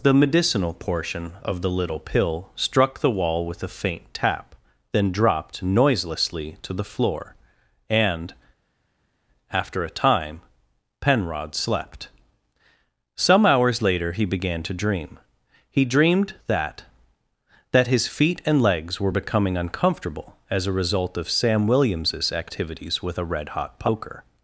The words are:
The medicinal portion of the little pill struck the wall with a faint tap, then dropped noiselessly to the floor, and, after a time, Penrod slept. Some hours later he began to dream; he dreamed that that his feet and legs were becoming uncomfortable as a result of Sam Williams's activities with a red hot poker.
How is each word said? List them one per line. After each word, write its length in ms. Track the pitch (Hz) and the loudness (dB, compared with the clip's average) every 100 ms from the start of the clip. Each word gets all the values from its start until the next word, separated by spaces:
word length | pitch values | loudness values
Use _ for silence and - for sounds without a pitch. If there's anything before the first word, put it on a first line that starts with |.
The 120 | 139 | 6
medicinal 580 | 135 147 165 165 107 87 | 6 4 2 0 -2 -2
portion 600 | 80 - 85 - 87 85 92 | -4 -4 -4 -4 -8 -10 -10
of 180 | - 90 | -8 -4
the 80 | 92 | -2
little 300 | 90 87 78 | -2 -2 -6
pill 500 | - 123 90 80 95 | -2 0 0 -4 -8
struck 460 | - - 135 135 - | -8 -2 2 2 2
the 100 | 139 | -2
wall 340 | 101 85 82 | 0 -2 -2
with 160 | 85 85 | -4 -6
a 60 | - | -10
faint 440 | - 98 85 - | -4 -4 -4 -12
tap, 400 | - 113 80 - - _ _ _ | -2 -2 -2 -10 -20 _ _ _
then 180 | 107 98 | 0 0
dropped 500 | 92 110 78 - - | 2 2 0 -6 -6
noiselessly 960 | 92 98 143 107 87 80 - 85 76 76 | 0 4 4 2 -4 -4 -4 -4 -8 -12
to 100 | - | -8
the 100 | 95 | -6
floor, 520 | 101 - 117 76 - - _ _ _ _ _ | -6 -2 -2 -2 -10 -18 _ _ _ _ _
and, 460 | 110 107 82 85 - _ _ _ _ _ _ _ _ _ _ _ | 0 0 -2 -8 -14 _ _ _ _ _ _ _ _ _ _ _
after 340 | 95 - 95 | -4 -2 -6
a 60 | 82 | -6
time, 520 | - 135 104 76 78 _ _ _ _ _ _ | 0 2 2 -2 -12 _ _ _ _ _ _
Penrod 540 | 143 131 85 76 78 | 2 2 0 -4 -6
slept. 540 | - - 98 - - - _ _ _ _ _ _ _ _ _ _ - | -6 -2 -4 -4 -16 -20 _ _ _ _ _ _ _ _ _ _ -4
Some 300 | - 196 208 | 4 6 6
hours 340 | 135 123 113 | 6 4 2
later 320 | 101 90 85 | 2 2 0
he 140 | 90 101 | 0 0
began 360 | 92 90 82 | 0 -2 -4
to 120 | 82 90 | -4 -2
dream; 420 | 104 92 76 - _ _ _ _ _ | 0 -2 -4 -14 _ _ _ _ _
he 160 | - 131 | 0 2
dreamed 480 | 131 160 180 196 - | 4 6 4 0 -6
that 380 | - 95 76 - - _ _ _ _ _ _ _ _ | -2 -2 -2 -10 -20 _ _ _ _ _ _ _ _
that 160 | 127 123 | 2 4
his 200 | 123 - | 0 0
feet 360 | - 156 175 | 2 2 2
and 160 | - 151 | 2 4
legs 400 | 113 85 85 95 | 4 2 -4 -2
were 100 | 98 | 0
becoming 480 | 92 - 110 98 90 | 0 0 0 2 0
uncomfortable 840 | 87 - 185 - 85 80 - _ _ | -4 0 0 0 -6 -8 -12 _ _
as 160 | 98 95 | -2 0
a 60 | |
result 440 | 95 87 95 90 - | 0 0 0 -2 -4
of 140 | 82 | -4
Sam 380 | - 120 110 104 | 0 2 2 4
Williams's 640 | 131 131 85 78 82 - | 4 2 0 -4 -4 -4
activities 680 | 82 - - 82 78 80 - | -4 -6 -6 -6 -6 -6 -4
with 160 | 90 85 | -4 -4
a 80 | |
red 260 | 85 78 76 | -4 -4 -4
hot 280 | - 71 _ | -8 -8 _
poker. 460 | 113 110 - - _ _ | -2 -2 -6 -16 _ _